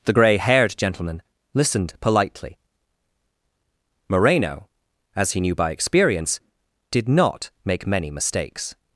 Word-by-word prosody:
The 110 - +2
grey 110 -2 +6
haired 125 -3 +4
gentleman 85 -4 -4 0.3
listened 110 - 0
politely. 105 -3 -1 1.5
Moreno, - - +2 0.5
as - - 0
he 95 - -3
knew 90 -1 -1
by 80 -2 -1
experience, 80 0 +1 0.5
did 120 0 -1
not 175 +7 +2
make 90 -3 -3
many 95 -6 -2
mistakes. 75 0 -4
95 Hz, 115 wpm, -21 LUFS, 85-115 Hz, 1.5 s, grey